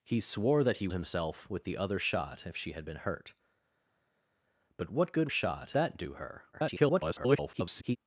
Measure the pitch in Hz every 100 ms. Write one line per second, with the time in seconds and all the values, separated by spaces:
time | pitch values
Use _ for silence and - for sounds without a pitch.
0 | _ 120 - - 110 147 127 107 98 90
1 | 80 87 80 - - 92 - - 95 98
2 | - 98 73 76 87 - 82 78 76 76
3 | - 82 - _ _ _ _ _ _ _
4 | _ _ _ _ _ _ _ - 80 117
5 | 175 160 156 - 98 73 - 139 160 -
6 | 76 71 69 - - - 156 - 143 185
7 | - - 123 143 - - 87 - - 123